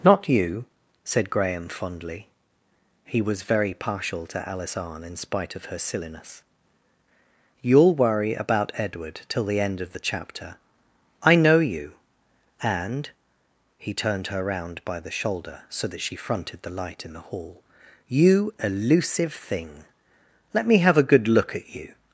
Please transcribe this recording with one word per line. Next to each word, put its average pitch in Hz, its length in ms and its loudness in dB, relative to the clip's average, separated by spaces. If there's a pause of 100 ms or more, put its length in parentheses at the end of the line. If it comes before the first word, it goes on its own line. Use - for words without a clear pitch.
"Not 196 240 8
you," 101 380 0 (380)
said 104 260 -2
Graham 90 380 -2
fondly. 85 640 -10 (760)
He 117 160 0
was 101 220 -2
very 104 300 0
partial 90 540 -6
to - 220 -8
Alice 92 260 -8
Arne 82 280 -8
in 85 120 -12
spite - 400 -6
of 92 100 -14
her 90 120 -10
silliness. 82 640 -10 (1200)
"You'll 143 320 8
worry 110 400 2
about 107 420 0
Edward 85 540 -6
till 117 160 -2
the 104 140 0
end 98 200 -2
of 90 120 -8
the - 80 -12
chapter. - 580 -10 (640)
I 165 140 8
know 160 240 6
you. 80 380 -4 (680)
And", 110 460 -4 (680)
he - 160 -8
turned 98 340 -2
her 95 160 -4
round 87 420 -6
by 87 140 -6
the 80 120 -12
shoulder 76 580 -6
so - 180 -8
that 87 140 -10
she - 140 -8
fronted - 480 -6
the - 60 -12
light 90 360 -10
in 80 80 -14
the 82 140 -16
hall, 87 340 -12 (460)
"you 190 520 4
elusive 123 720 0
thing, 78 500 -8 (720)
let 220 120 0
me 226 120 6
have 175 180 6
a 147 80 6
good 123 240 6
look 113 260 4
at - 220 -12
you. - 180 -14 (200)